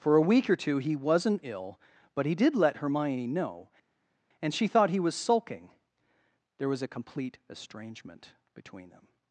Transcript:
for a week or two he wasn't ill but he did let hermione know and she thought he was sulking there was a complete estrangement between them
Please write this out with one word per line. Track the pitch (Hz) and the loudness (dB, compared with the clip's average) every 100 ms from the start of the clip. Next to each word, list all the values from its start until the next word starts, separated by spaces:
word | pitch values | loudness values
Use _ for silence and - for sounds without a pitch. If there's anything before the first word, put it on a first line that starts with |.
for | 151 | 6
a | 156 | 6
week | 160 247 254 | 6 4 4
or | |
two | 170 - 143 | 0 0 -2
he | 135 | -2
wasn't | 151 139 170 220 202 | -4 2 2 2 -2
ill | 135 98 95 - _ _ _ | -4 -10 -12 -16 _ _ _
but | - | -4
he | 139 | -2
did | 170 277 | 2 2
let | 277 156 - | 4 2 2
hermione | 147 147 147 127 120 | -2 -2 -2 -4 -4
know | 160 135 87 95 _ _ _ _ _ _ _ | -4 -4 -8 -20 _ _ _ _ _ _ _
and | 156 | -6
she | - 220 | -2 2
thought | 233 202 | 4 4
he | 190 | 2
was | 170 - | -2 -2
sulking | - 233 - 92 87 _ _ _ _ _ _ _ _ _ | 0 0 0 -14 -16 _ _ _ _ _ _ _ _ _
there | 139 | -4
was | 135 | -4
a | 131 | -6
complete | 123 123 - 131 - _ | -10 -10 -8 -8 -12 _
estrangement | 104 - 113 110 110 90 87 - _ _ | -18 -16 -14 -14 -16 -18 -20 -20 _ _
between | - - 98 90 | -20 -20 -20 -20
them | - _ _ _ | -20 _ _ _